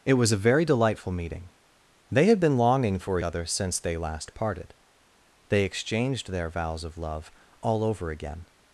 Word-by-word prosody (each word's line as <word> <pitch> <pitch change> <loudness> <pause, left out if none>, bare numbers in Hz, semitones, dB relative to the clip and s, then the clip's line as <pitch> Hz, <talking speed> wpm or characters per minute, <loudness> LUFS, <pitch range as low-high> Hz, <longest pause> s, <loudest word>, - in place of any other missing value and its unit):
It 135 - +5
was 120 -3 +4
a 110 - +3
very 120 - +4
delightful 115 - +2
meeting. 90 0 -8 0.6
They 140 +4 +5
had 230 0 +7
been 155 -6 +4
longing 120 -4 +3
for 95 -1 -3
other 85 0 -4
since 90 +2 -1
they 85 -1 -4
last 80 0 -8
parted. 105 -6 -6 0.8
They 100 -1 +4
exchanged 110 +3 -3
their 85 -3 -4
vows 80 0 -5
of 85 -1 -12
love 80 -2 -8 0.3
all 110 -1 0
over 105 -6 -2
again. 80 +2 -11
95 Hz, 170 wpm, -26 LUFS, 85-115 Hz, 0.8 s, had